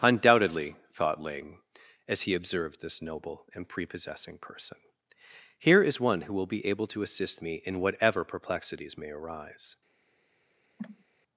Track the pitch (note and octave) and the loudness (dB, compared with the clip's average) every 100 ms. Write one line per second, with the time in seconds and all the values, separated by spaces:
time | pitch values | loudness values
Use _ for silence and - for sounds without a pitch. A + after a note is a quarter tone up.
0 | A#2+ A#2 A#2 A#2 G2 E2 D2 D2+ _ - | 6 8 8 8 6 0 -6 -12 _ -2
1 | D#2+ - D#2 D2 D2+ F#2 _ - - _ | 0 0 -6 -8 -12 -20 _ -20 -20 _
2 | - G#2 - F2+ F2 F#2 D#2+ - E2 - | -4 -2 0 0 0 -4 -4 -8 -10 -8
3 | D#2+ D#2 E2 D2+ - F#2 F2 - E2+ F2 | -8 -8 -10 -12 -14 -14 -10 -8 -8 -8
4 | - D#2 - D#2+ - - - - _ _ | -10 -8 -10 -12 -16 -8 -8 -8 _ _
5 | _ _ - - - _ D#3 F#3+ D3+ C3+ | _ _ -20 -20 -20 _ 6 8 6 2
6 | B2 F2+ - G2 F#2+ A2 - G2+ G#2+ G#2+ | 2 2 0 -4 -2 -2 -2 -2 -2 -2
7 | G2 - F#2 - E2+ E2 - F#2+ F#2+ G2 | -4 -2 -2 -4 -6 -6 -4 0 0 4
8 | A2+ F#2+ E2 F#2 - F2 - D#2 D2+ - | 2 2 -4 -8 -4 -4 -4 -8 -10 -10
9 | D2+ D2 E2 D#2+ D2+ - - - _ _ | -10 -10 -10 -10 -12 -14 -14 -14 _ _
10 | _ _ _ _ _ _ _ _ - - | _ _ _ _ _ _ _ _ -16 -16
11 | _ _ _ | _ _ _